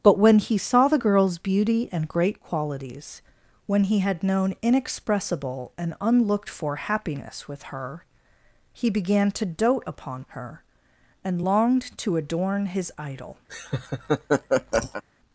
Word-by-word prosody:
But 205 -2 +8
when 215 +1 +8
he 210 +1 0
saw 250 +6 +5
the 305 +1 +4
girl's 195 - +3
beauty 210 +5 +1
and 160 -3 -3
great 175 +5 0
qualities, 145 -4 -7 0.5
when 200 -1 +3
he 210 +1 +2
had 195 -2 -1
known 190 0 +1
inexpressible 185 - -1
and 170 -1 -4
unlooked 205 -1 +2
for 145 -3 -5
happiness 165 - -5
with 145 -2 -12
her, 135 +5 -10 0.7
he 235 - -1
began 205 0 +2
to 215 - -3
dote 225 +8 +1
upon 130 -1 -10
her, 125 -2 -13 0.6
and 180 -1 -2
longed 230 +7 +2
to 185 -7 -1
adorn 185 +6 -2
his 185 -2 -4
idol. 135 -4 -11
195 Hz, 130 wpm, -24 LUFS, 155-210 Hz, 0.7 s, But